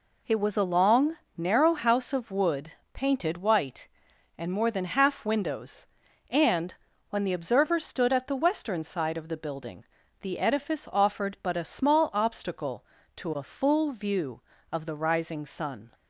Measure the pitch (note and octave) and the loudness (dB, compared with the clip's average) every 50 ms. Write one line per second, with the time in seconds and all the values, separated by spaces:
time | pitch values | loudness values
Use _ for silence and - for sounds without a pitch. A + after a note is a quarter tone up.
0 | _ _ _ _ _ - A3+ G#3+ G3+ G#3 G3+ G#3+ G3 F3+ F3 F3 F#3 G3+ A3+ B3+ | _ _ _ _ _ 0 0 2 2 0 2 0 0 2 4 4 6 6 6 6
1 | C#4+ D#4 E4 - _ _ _ - E3+ F3 G3+ B3+ D4+ E4 E4 D4 - A#3+ A#3 - | 4 2 -2 -6 _ _ _ -4 -2 2 4 4 4 4 2 2 2 2 2 2
2 | - - - C4 A3+ - G3 G3 G3 F3 D3 C#3 D3 D#3+ - _ _ _ _ - | 0 -2 -4 -4 -4 -4 -2 0 2 2 2 -2 -6 -10 -20 _ _ _ _ -4
3 | C4+ C#4 C#4 C4 - D#3+ E3+ F3 F#3 G#3 A3 G3 C#3+ C3+ - - - _ _ _ | 0 0 0 2 0 -4 -4 0 2 2 2 4 2 -2 -10 -16 -20 _ _ _
4 | _ _ _ _ _ _ _ - E3+ F3 F3+ G3+ A3+ A#3 G3+ G3 F#3 F3 - C4+ | _ _ _ _ _ _ _ -6 -4 -2 0 0 0 0 0 -2 -4 -2 2 2
5 | C#4 C#4+ - - - G#3 A3 A3 F#3 D#3+ C#3 A2 B2 - - - - _ _ _ | 2 2 2 -2 -2 0 0 0 0 -2 -4 -4 -8 -12 -14 -16 -16 _ _ _
6 | _ _ _ _ _ _ - D4 D#4 A#3+ F#3 E3 E3 F#3 - _ _ _ _ _ | _ _ _ _ _ _ 2 4 4 4 4 2 0 -4 -8 _ _ _ _ _
7 | _ _ - G3+ G3+ G3 F#3 F3 E3+ - A#3+ C4 D4+ D4 E4+ E4 - - - - | _ _ -2 0 0 0 -2 -2 0 4 4 4 4 4 0 -2 -2 -4 -2 0
8 | B3 B3 C4 B3+ B3+ - C#4 B3+ D4 F4 F4+ - - - F#3+ E3 D#3 - - F3+ | 2 2 2 0 0 -2 -2 2 2 0 0 0 -4 -4 -4 -4 -4 -6 -4 -2
9 | D#3+ D#3+ D#3+ D#3+ D#3 D#3+ E3 C#3+ - D3+ C#3 C#3 - A#2 F#2 F2 - _ _ _ | -2 -2 -2 -4 -6 -6 -8 -6 -4 -6 -6 -6 -8 -10 -12 -12 -18 _ _ _
10 | _ _ _ _ - F#3+ F3+ - F3 G#3+ C4+ C#4 - - D#4+ C#4+ - - - G3+ | _ _ _ _ -8 -6 -4 0 0 0 0 0 -2 -4 -6 -6 -6 -2 2 2
11 | G3 G3+ - - G3+ G3 G3 _ - F#3 F3 F3 E3 - - - C4 C#4+ - D#4 | 2 2 2 -2 -6 -6 -6 _ -6 -4 -4 -4 -6 -6 -6 -2 2 2 4 4
12 | D#4+ - - G#3 A3 A3+ - - - F#3 - - D#3 C#3 A#2+ G2+ _ _ _ _ | 2 2 0 0 0 0 -2 -4 -8 -8 -6 -4 -4 -6 -6 -6 _ _ _ _
13 | _ _ _ - - E3+ D#3 C#3+ C#3 - - - C4 C#4 D4+ D#4 D#4 D4 C4 G#3 | _ _ _ -8 -6 -4 -4 -4 -6 -10 -6 0 2 4 4 4 2 0 -4 -4
14 | G#3 G3+ G3+ F#3+ D#3+ C3 A#2 B2+ _ _ _ _ _ _ - E3 D#3 D#3+ D#3 D3 | -2 -2 0 0 -2 -4 -6 -12 _ _ _ _ _ _ -6 -6 -4 -4 -6 -2
15 | D#3 D#3+ E3 E3 E3 - E3 D3+ D3 - - - E3 C#3+ C3 G#2 A2 A#2+ _ _ | 0 0 2 0 0 -4 -6 -8 -8 -10 -8 -8 -6 -6 -6 -10 -14 -20 _ _
16 | _ | _